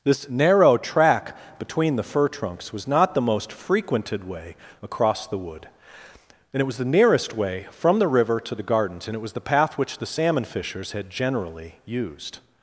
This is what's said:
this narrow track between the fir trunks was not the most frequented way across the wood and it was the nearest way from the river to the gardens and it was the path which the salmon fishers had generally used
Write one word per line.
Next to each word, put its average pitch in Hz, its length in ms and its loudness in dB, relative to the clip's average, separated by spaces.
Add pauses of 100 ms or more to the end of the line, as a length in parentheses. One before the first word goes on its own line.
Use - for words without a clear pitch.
this - 260 2
narrow 147 480 6
track 151 600 2 (220)
between 160 360 0
the 110 80 -2
fir 143 240 0
trunks - 460 -8
was 104 140 -8
not 160 260 4
the 139 80 2
most 110 300 0
frequented 120 720 -2
way 85 320 -12 (260)
across 107 460 0
the 104 100 -4
wood 82 300 -10 (840)
and 135 80 -2
it 135 40 2
was 127 120 -6
the 127 80 -4
nearest 165 500 4
way 98 360 -4
from 185 280 2
the 202 80 2
river 117 320 2
to - 160 -8
the 104 80 -8
gardens 98 440 -2
and 107 80 -6
it 110 60 -6
was 110 120 -10
the 123 80 -6
path 143 360 0
which - 200 -4
the - 80 -8
salmon 160 400 0
fishers - 480 -8
had 98 160 -8
generally 90 760 -6
used 104 540 -8 (240)